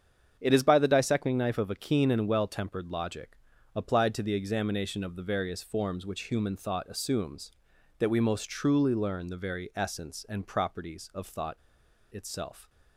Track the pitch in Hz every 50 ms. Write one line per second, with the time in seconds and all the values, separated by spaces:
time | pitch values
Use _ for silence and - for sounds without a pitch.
0 | _ _ _ _ _ _ _ _ - 131 131 135 131 - 151 151 143 139 143 135
1 | 131 - 143 139 - 135 127 127 123 120 117 - 107 95 101 - - - 151 147
2 | 139 135 123 113 107 101 110 110 107 - - - 101 92 - 95 90 85 87 85
3 | 85 87 - 80 - - - - - - _ _ - _ _ 110 101 - 123 117
4 | 113 113 110 - 104 107 104 101 98 98 110 110 107 104 101 101 98 - - 104
5 | 95 90 87 90 90 92 104 98 95 90 90 - - - - 110 104 98 90 90
6 | 90 101 95 - - - 123 113 104 101 98 - - 104 95 90 - - 85 -
7 | - - 135 117 92 73 71 - - - _ _ _ _ _ _ _ _ _ _
8 | 113 107 113 117 117 113 107 104 - - - - - 143 143 143 143 135 120 110
9 | 104 101 95 90 87 87 92 90 95 95 90 90 90 - _ 101 98 92 - -
10 | 85 78 - - - - 107 101 95 - - 107 92 85 - 90 85 85 78 -
11 | - - - 98 95 - - - 80 80 - _ _ _ _ _ _ _ _ _
12 | _ _ - 101 - - - - 82 - - - - _ _ _ _ _ _